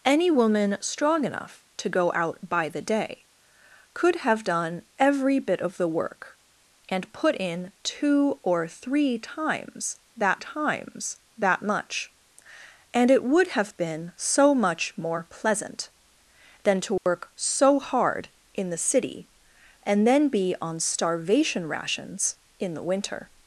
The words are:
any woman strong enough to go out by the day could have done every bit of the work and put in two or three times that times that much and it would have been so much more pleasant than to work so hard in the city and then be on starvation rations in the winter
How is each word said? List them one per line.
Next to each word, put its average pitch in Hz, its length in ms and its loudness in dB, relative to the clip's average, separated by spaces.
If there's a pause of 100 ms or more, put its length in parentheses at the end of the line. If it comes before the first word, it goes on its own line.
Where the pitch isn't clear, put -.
any 320 260 4
woman 214 480 4
strong 302 460 0
enough - 380 -8 (140)
to - 120 -6
go 175 240 0
out 170 340 -2
by 165 220 -2
the 147 120 -8
day - 440 -4 (680)
could 349 240 2
have 220 260 0
done 170 380 -2 (160)
every 269 400 2
bit 190 240 0
of - 160 -4
the 180 100 0
work - 500 -6 (520)
and 190 240 -6
put - 260 0
in 180 320 -6 (120)
two 285 580 0
or 170 260 0
three 254 520 -2
times - 800 -6 (180)
that 202 240 0
times - 840 -6 (180)
that 190 240 2
much - 500 -6 (800)
and 240 160 4
it 262 140 6
would 330 260 4
have 208 280 -4
been 165 400 -6
so 285 360 4
much 185 460 0
more 165 320 -4
pleasant - 600 -4 (760)
than 196 160 4
to 202 140 -4
work 180 420 -2
so 277 420 4
hard - 520 0 (220)
in 185 180 -4
the 165 60 -4
city - 520 -2 (560)
and 208 220 4
then 285 200 6
be 190 340 2
on 165 200 -6
starvation 175 840 0
rations - 680 -6 (220)
in 175 160 -4
the - 80 -8
winter 196 500 -6 (140)